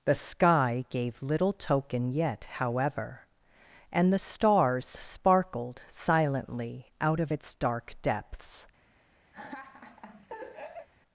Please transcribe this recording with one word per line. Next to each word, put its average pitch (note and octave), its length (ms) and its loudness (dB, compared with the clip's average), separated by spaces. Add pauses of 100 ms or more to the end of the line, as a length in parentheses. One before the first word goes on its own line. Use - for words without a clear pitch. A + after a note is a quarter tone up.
The C#3+ 100 4
sky C3 720 2
gave B2 320 -4
little D#3 320 0
token B2+ 560 0
yet, C#3 460 -2
however; B2 720 -4 (640)
and F3+ 200 4
the F#3+ 140 0
stars C#3+ 640 4
sparkled - 1040 0
silently B2+ 960 0 (160)
out D#3 180 2
of E3 160 0
its - 220 -6
dark A#2+ 480 -2
depths. - 640 -4 (2500)